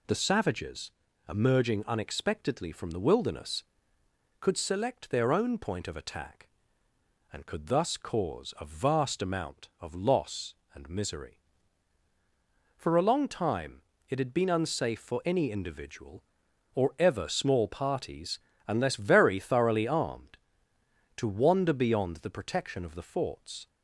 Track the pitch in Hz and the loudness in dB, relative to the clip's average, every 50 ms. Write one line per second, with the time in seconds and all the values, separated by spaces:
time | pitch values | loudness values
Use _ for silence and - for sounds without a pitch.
0 | _ - - - - - 190 214 220 165 127 - - 65 - - - - _ _ | _ -2 -2 -2 2 2 2 2 2 2 0 -2 -8 -10 -10 -12 -16 -16 _ _
1 | _ _ _ _ _ - 90 104 110 131 131 131 127 117 113 101 107 - 117 110 | _ _ _ _ _ -6 0 4 6 6 6 6 6 4 2 0 0 -2 -2 -2
2 | 101 - - - - 202 214 - - - 127 - 98 82 78 - - 85 85 90 | -2 -4 -6 -2 -2 -2 -2 0 -2 -4 -4 -2 -8 -8 -8 -8 -6 -6 -4 0
3 | 95 143 202 247 190 117 80 60 - - - - - _ _ _ _ _ _ _ | 4 4 4 4 2 -2 -4 -4 -8 -8 -8 -8 -8 _ _ _ _ _ _ _
4 | _ _ _ _ _ _ _ _ - 190 185 - - - 190 196 220 247 - _ | _ _ _ _ _ _ _ _ 0 0 0 0 -2 -2 -2 -2 -2 -4 -6 _
5 | - - - 123 117 120 151 190 233 247 240 - - - 92 90 87 - 78 78 | -8 -2 0 2 4 4 4 2 2 0 -2 -4 -4 -6 -6 -4 -6 -8 -10 -8
6 | - - - - 73 - - _ - _ _ _ _ _ _ _ _ _ _ _ | -10 -10 -10 -10 -10 -10 -16 _ -20 _ _ _ _ _ _ _ _ _ _ _
7 | _ _ _ _ _ _ - 73 78 - - 80 76 78 123 147 175 - - - | _ _ _ _ _ _ -16 -14 -10 -8 -10 -10 -2 2 2 2 2 2 -4 -8
8 | - - - 113 95 80 62 60 65 - - - 78 76 78 80 123 139 156 160 | -6 -2 -2 0 0 -2 -6 -10 -12 -14 -12 -12 -14 -12 -8 0 0 2 4 2
9 | 139 - - - 101 92 95 95 85 69 65 _ - - _ _ - 80 73 90 | 2 0 -2 -4 -4 -4 -2 -4 -4 -8 -10 _ -20 -20 _ _ -14 -12 -8 0
10 | 95 123 135 - 65 - - - - - - _ _ _ _ 71 69 71 87 101 | 4 4 4 4 2 -4 -10 -10 -10 -12 -14 _ _ _ _ -16 -12 -8 -6 -4
11 | 101 - - 73 67 60 - _ _ _ _ _ _ _ _ _ _ _ _ _ | -4 -4 -6 -10 -12 -14 -18 _ _ _ _ _ _ _ _ _ _ _ _ _
12 | _ _ _ _ _ _ _ _ _ _ _ _ _ _ _ _ - 170 165 170 | _ _ _ _ _ _ _ _ _ _ _ _ _ _ _ _ 0 4 4 6
13 | 180 208 247 294 285 - - - 180 151 117 90 78 78 65 65 _ _ _ _ | 6 6 4 4 2 -2 -2 -2 0 0 0 0 -4 -8 -12 -18 _ _ _ _
14 | _ _ 131 127 131 127 123 170 185 185 175 165 160 156 - - 131 120 113 - | _ _ -2 -2 -2 -2 0 0 2 2 2 2 2 0 0 -2 0 -2 -2 -4
15 | - - 127 120 - 170 180 185 156 123 104 104 90 87 76 73 71 73 - - | -4 -4 -4 -2 0 0 2 2 0 0 -2 -4 -4 -4 -8 -8 -12 -14 -14 -18
16 | - 69 80 - _ _ _ _ _ _ _ _ _ _ _ 135 127 139 - - | -18 -16 -18 -18 _ _ _ _ _ _ _ _ _ _ _ 0 0 0 2 4
17 | 165 185 135 107 82 76 - - - 139 135 123 107 95 - - 139 139 139 - | 4 4 4 2 -4 -4 -4 -2 2 2 4 4 2 0 -2 -4 -2 -2 -2 -4
18 | - - 71 71 85 - - - _ _ _ _ _ - 107 117 127 135 - - | -6 -10 -12 -12 -10 -10 -12 -12 _ _ _ _ _ -2 0 0 2 0 -2 -4
19 | 104 107 170 214 185 117 95 95 - - 135 120 117 117 110 107 110 117 151 165 | 2 6 8 8 8 6 4 0 -2 2 2 4 4 4 2 2 0 0 0 0
20 | 123 73 62 62 - - - _ _ _ _ _ _ _ _ _ _ _ _ _ | 0 -2 -6 -12 -16 -20 -20 _ _ _ _ _ _ _ _ _ _ _ _ _
21 | _ _ _ - - 110 95 104 127 160 185 190 185 165 151 123 127 113 113 104 | _ _ _ -6 -4 -4 0 4 4 4 4 4 2 2 2 2 2 2 4 2
22 | 98 87 82 80 - 104 - - - - - 185 - - - 95 87 85 82 87 | 2 -2 -6 -8 -10 -10 -10 -10 -10 -4 -6 -6 -6 -6 -8 -8 -8 -8 -10 -12
23 | - - - 180 147 87 - _ _ - - - - _ _ _ | -14 -6 -4 -4 -4 -4 -6 _ _ -14 -14 -14 -14 _ _ _